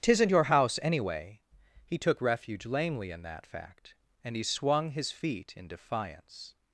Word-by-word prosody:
'Tisn't 230 -3 +6
your 175 -4 +6
house, 140 -6 +5
anyway," 110 - -2 0.4
he 170 - -5
took 165 -5 +1
refuge 115 -4 -2
lamely 135 - -2
in 85 0 -12
that 80 -2 -12
fact, - - -15 0.3
and 115 -1 -7
he 110 - -3
swung 150 +6 +1
his 150 -1 -3
feet 130 - -6
in 90 -2 -16
defiance. - - -9
135 Hz, 160 wpm, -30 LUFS, 105-160 Hz, 0.4 s, Tisn't